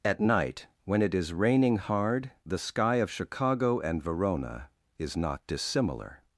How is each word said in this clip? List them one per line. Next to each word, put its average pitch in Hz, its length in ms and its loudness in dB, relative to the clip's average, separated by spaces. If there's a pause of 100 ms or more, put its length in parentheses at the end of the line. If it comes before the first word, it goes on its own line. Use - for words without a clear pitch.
At 101 160 2
night, 104 460 2 (200)
when 104 180 4
it 92 100 2
is 85 180 0
raining 117 460 4
hard, 110 540 -2 (140)
the 87 120 -4
sky 117 400 0
of 110 140 0
Chicago 127 720 -2
and 80 200 -2
Verona 76 680 -2 (280)
is 80 200 -6
not 78 280 -4
dissimilar. 69 800 -4 (160)